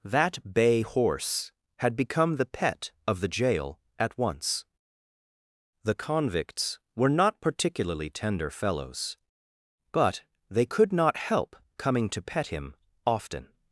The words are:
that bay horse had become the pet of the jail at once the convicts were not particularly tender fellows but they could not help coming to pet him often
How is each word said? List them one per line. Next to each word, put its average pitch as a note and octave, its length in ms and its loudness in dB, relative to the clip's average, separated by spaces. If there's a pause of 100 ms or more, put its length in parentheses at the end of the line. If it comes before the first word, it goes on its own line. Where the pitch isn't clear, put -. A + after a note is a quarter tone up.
that B2 500 -2
bay A#2 280 6
horse - 720 0 (260)
had A#2+ 180 0
become D#3+ 400 0
the C3 100 0
pet - 460 -4 (140)
of F#2+ 140 -2
the F#2+ 80 0
jail E2+ 520 -2 (180)
at A2+ 200 -2
once - 460 -2 (1200)
the G#2+ 100 0
convicts A#2 840 -2 (180)
were B2+ 140 4
not F3+ 300 2
particularly F2 720 -2
tender F2+ 400 -4
fellows D2 680 -4 (720)
but A#2 300 2 (280)
they A#2 160 4
could G#3+ 260 4
not E3+ 260 2
help - 400 -2 (220)
coming A#2+ 320 0
to G2 120 -6
pet - 260 -6
him C#2+ 280 -8 (300)
often G#2+ 420 -2 (240)